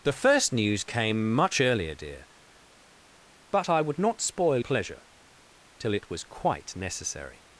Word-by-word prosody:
"The 145 - +1
first 270 - +5
news 105 -5 +1
came 110 -1 0
much 165 +6 +3
earlier, 115 -12 +2
dear. 75 -1 -14 1.3
But 200 -3 +1
I 165 -2 +4
would 150 0 -4
not 220 +3 0
spoil 170 -9 +2
pleasure 120 - -3 0.8
till 105 - -2
it 100 - -6
was - - -6
quite - - -4
necessary." - - -7
125 Hz, 140 wpm, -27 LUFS, 110-175 Hz, 1.3 s, first